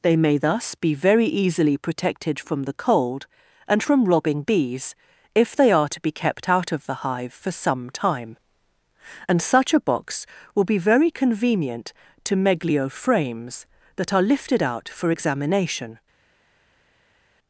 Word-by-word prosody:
They 170 -2 +4
may 155 -2 +3
thus 155 - -1
be 165 -3 0
very 200 +10 +4
easily 165 -8 +1
protected 165 -2 -4
from 140 +2 -5
the 140 +1 -6
cold, 130 -1 0 0.4
and 210 +1 +2
from 280 -3 +3
robbing 155 -5 +1
bees, 130 - -1 0.4
if 230 +2 +3
they 270 -5 +6
are 150 -5 +4
to 160 - -7
be 160 -2 -2
kept 155 +3 -4
out 180 -1 +2
of 155 -4 -4
the 135 +1 -7
hive 125 -1 -5
for 190 - -7
some 125 -7 -3
time; 125 - -3 0.9
and 175 -2 +2
such 255 - +3
a 305 - +5
box - - -3 0.3
will 200 -1 +2
be 210 +2 +1
very 230 - +4
convenient 220 - -1 0.3
to 200 - 0
meglio 170 -8 +1
frames 130 - -2 0.3
that 190 +1 -4
are 190 - +4
lifted 250 +3 +1
out 125 -8 -3
for 170 -2 -3
examination. 150 - -2
165 Hz, 150 wpm, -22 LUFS, 140-200 Hz, 0.9 s, they